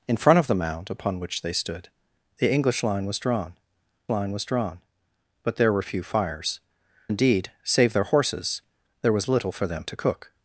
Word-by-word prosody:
In 120 Hz, -2 st, +1 dB
front 155 Hz, +7 st, +8 dB
of 165 Hz, -, +1 dB
the -, -, +2 dB
mound 80 Hz, +1 st, -4 dB
upon 95 Hz, -2 st, -4 dB
which 90 Hz, -, -5 dB
they 85 Hz, 0 st, -5 dB
stood -, -, -1 dB, 0.5 s
the -, -, +3 dB
English 130 Hz, -3 st, +2 dB
line 100 Hz, -4 st, -1 dB
was 100 Hz, -, -1 dB
drawn 115 Hz, -8 st, -2 dB, 0.5 s
line 100 Hz, -4 st, -2 dB
was 100 Hz, -, -3 dB
drawn, 110 Hz, -9 st, -3 dB, 0.6 s
but -, -, -3 dB
there 115 Hz, -3 st, +4 dB
were 100 Hz, -, +1 dB
few 95 Hz, -2 st, -6 dB
fires, -, -, -2 dB, 0.5 s
indeed, 105 Hz, -3 st, +2 dB
save 120 Hz, -3 st, +6 dB
their 100 Hz, +5 st, 0 dB
horses, 145 Hz, -3 st, +2 dB, 0.4 s
there 115 Hz, -2 st, +3 dB
was 105 Hz, +2 st, +1 dB
little 120 Hz, -8 st, +1 dB
for 100 Hz, -, -3 dB
them 85 Hz, -3 st, -7 dB
to -, -, -8 dB
cook. -, -, -3 dB
105 Hz, 190 wpm, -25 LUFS, 95-125 Hz, 0.6 s, front